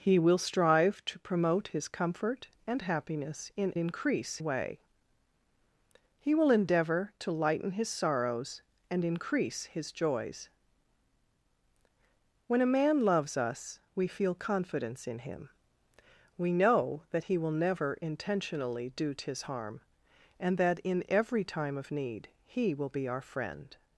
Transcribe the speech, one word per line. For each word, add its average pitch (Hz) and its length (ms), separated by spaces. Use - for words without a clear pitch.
He 190 160
will 175 220
strive 170 640
to - 140
promote 170 480
his 151 200
comfort 208 600
and 247 160
happiness 156 720
in 196 200
increase 170 600
way. 131 420
He 302 160
will 311 160
endeavor 175 720
to 190 100
lighten 160 400
his 214 180
sorrows, 123 720
and 180 120
increase 170 600
his - 260
joys. 131 600
When 240 140
a 254 120
man 285 280
loves 165 380
us, 120 400
we 185 120
feel 185 280
confidence 156 720
in 117 140
him. 123 280
We 175 160
know 175 560
that 165 160
he 185 140
will 160 180
never 165 380
intentionally 151 960
do 147 240
Tis - 260
harm, 120 400
and 185 200
that 175 220
in 180 280
every 220 340
time 143 360
of 135 120
need 131 380
he 220 300
will 139 160
be 135 180
our 127 140
friend. 80 520